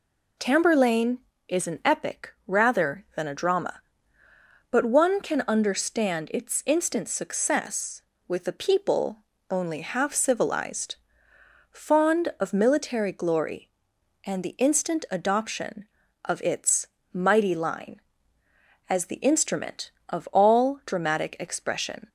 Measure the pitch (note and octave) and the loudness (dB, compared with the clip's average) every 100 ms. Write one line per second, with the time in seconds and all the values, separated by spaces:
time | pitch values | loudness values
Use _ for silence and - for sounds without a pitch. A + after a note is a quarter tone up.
0 | _ _ _ _ - D4 E4+ D4+ B3+ A3+ | _ _ _ _ 2 4 6 6 4 4
1 | A#3 B3 _ _ - F3+ E3+ D#3+ C4+ D4+ | 0 -2 _ _ -4 -4 -2 -2 0 0
2 | - - - _ - F#3+ A#3 A3+ D3+ D#3 | -2 -10 -18 _ -2 2 4 2 0 -4
3 | - - D3+ C#3+ F3 F3+ D3 - _ _ | -12 -8 -8 -2 0 0 -2 -12 _ _
4 | _ _ _ _ _ _ _ A#3+ A#3 C4 | _ _ _ _ _ _ _ 0 4 4
5 | F4 G4 - D4 - A3 G#3 F#3+ - - | 4 0 -2 -2 2 2 2 -2 -4 -2
6 | G#3 E3 D#3 - - - - D#4+ - B3 | -2 -2 -4 -8 -6 -6 0 0 0 -4
7 | A#2 - E3+ - - C#4 - - - - | -6 -8 -8 -4 -2 -2 -2 -8 -8 -14
8 | _ _ - F3 F3+ F3 - F#4+ - D#2 | _ _ -6 -4 -4 -4 0 0 2 0
9 | D2 G#3+ _ _ _ F#3 F3 D3+ - B3 | -2 -6 _ _ _ -4 -4 -6 -6 -4
10 | C#4+ - - A#3+ D#3+ D2+ - - - - | -2 0 0 2 2 0 -4 -10 -10 -12
11 | _ _ _ _ - _ _ - - D4+ | _ _ _ _ -20 _ _ -20 2 4
12 | D#4 E4 E4 - F#3+ G3 A3+ D4 D4 A#3 | 6 2 -2 -4 -2 2 4 2 0 -4
13 | G3+ E3+ F3 D#3+ C#3+ - _ _ _ _ | -4 -2 0 0 -2 -8 _ _ _ _
14 | _ _ - F#3+ F3 - C4 D4+ - D#4+ | _ _ -6 -6 -6 0 2 2 0 -4
15 | - F#3 G3 G3+ A3 - - - - _ | -4 -4 0 0 -2 -10 -10 -12 -20 _
16 | _ _ - F3 F3 D3 - - - _ | _ _ -6 -2 -2 -2 0 -2 -4 _
17 | _ F3+ F#3 A3 G3+ E3+ D#3+ - - - | _ -2 2 4 2 -2 -4 -6 -12 -20
18 | _ _ _ _ _ _ _ _ _ F#3 | _ _ _ _ _ _ _ _ _ -4
19 | - - B3+ D#4 - D#3 - - - _ | -4 -2 0 2 0 -4 -6 -12 -16 _
20 | - F3 - F#3+ G#3 A#3 C4 C#4 - F#3 | -10 -10 0 4 6 6 2 -2 -6 -4
21 | D#3+ D#3 D#3+ - F3 - - - - - | -2 -2 -4 -8 -10 -8 -6 -6 -6 -10
22 | - | -16